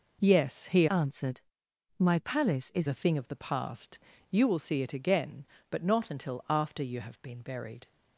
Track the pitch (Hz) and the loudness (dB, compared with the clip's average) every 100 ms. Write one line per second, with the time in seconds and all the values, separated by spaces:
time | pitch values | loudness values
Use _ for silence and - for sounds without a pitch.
0 | _ _ 196 185 127 - - 208 160 185 | _ _ 6 6 4 -6 2 4 4 4
1 | 139 - 131 127 _ _ _ _ _ _ | 0 -2 -6 -6 _ _ _ _ _ _
2 | 180 170 - 285 269 131 - 185 151 135 | 4 4 0 0 2 0 -2 -2 -2 0
3 | 180 156 123 135 - 135 123 120 - - | 0 0 -4 -12 -4 -4 -4 -8 -14 -18
4 | - - _ 190 262 170 - 143 127 135 | -20 -20 _ 2 2 2 0 -2 -2 -4
5 | 156 185 143 139 - - _ 151 175 226 | 0 0 0 -12 -18 -20 _ -4 0 0
6 | 220 139 - 123 - 151 151 - 131 120 | 0 -8 -6 -8 0 0 0 -4 -6 -6
7 | 117 117 127 120 117 127 117 117 - _ | -8 -14 -14 -12 -10 -8 -10 -12 -18 _
8 | _ | _